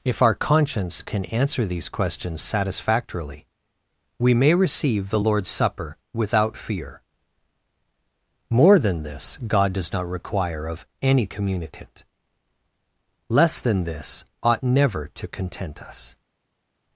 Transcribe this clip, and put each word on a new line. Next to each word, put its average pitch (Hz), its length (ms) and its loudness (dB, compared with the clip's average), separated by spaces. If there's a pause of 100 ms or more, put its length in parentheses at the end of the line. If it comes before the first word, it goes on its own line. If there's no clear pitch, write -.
If 123 200 0
our 113 100 4
conscience 143 680 0
can 98 220 -4
answer 127 380 -2
these 87 240 -2
questions 87 540 -2
satisfactorily, 95 1040 -2 (720)
we 123 160 4
may 135 220 4
receive 127 540 2
the 107 100 2
Lord's 104 320 2
supper 90 480 -2 (160)
without 110 420 0
fear. 78 460 -8 (1500)
More 160 300 6
than 92 220 0
this 73 440 -6
God 98 280 2
does 92 180 -2
not 90 160 -4
require 87 600 -4
of 82 180 -8 (160)
any 131 240 2
communicant. - 760 -6 (1200)
Less 147 320 4
than 98 240 2
this 80 400 -6 (180)
ought 117 220 2
never 123 520 2
to - 120 -6
content 90 540 -6
us. - 340 -14 (800)